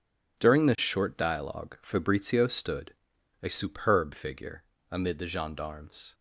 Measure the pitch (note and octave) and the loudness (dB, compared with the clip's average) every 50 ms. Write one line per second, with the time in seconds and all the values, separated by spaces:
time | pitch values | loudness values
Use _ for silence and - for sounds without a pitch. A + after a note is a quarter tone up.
0 | _ _ _ _ _ _ _ _ - A#2 C3 D3+ D#3 C#3+ A2+ - - - - F#2+ | _ _ _ _ _ _ _ _ 6 6 8 8 6 4 2 2 0 -2 0 0
1 | G2 F2 D2 - E2 E2 D#2+ D#2 C#2+ C2+ - - - - - _ - - - F#2+ | -2 -2 -2 -2 -2 -2 -2 -4 -6 -8 -10 -12 -12 -14 -16 _ -10 -4 -2 0
2 | D#2+ - G2 G2+ - - - A#2+ A#2+ A#2+ - - - - D#2 C#2 C#2 - - _ | 2 2 2 2 2 2 2 4 2 2 0 -4 -4 -4 -6 -6 -8 -12 -20 _
3 | _ _ _ _ _ _ _ _ - F2 - - G#2 G2 - - - A2 G#2 F2+ | _ _ _ _ _ _ _ _ -4 -2 0 0 0 -2 -6 -2 2 4 4 4
4 | D#2+ D2 D2 - - - - - - - - - _ _ _ _ _ _ F#2 F2+ | 4 0 -8 -8 -8 -8 -8 -8 -10 -12 -12 -14 _ _ _ _ _ _ -4 -2
5 | F#2 F2+ E2+ D2 F2 E2+ F2 F2+ D#2+ D#2 D#2 D2+ D2+ D#2 D2+ D2+ D#2 E2+ - - | 0 -2 -2 -2 -6 -6 -4 -4 -4 -4 -6 -6 -8 -8 -8 -12 -14 -10 -8 -8
6 | - - - _ | -10 -10 -14 _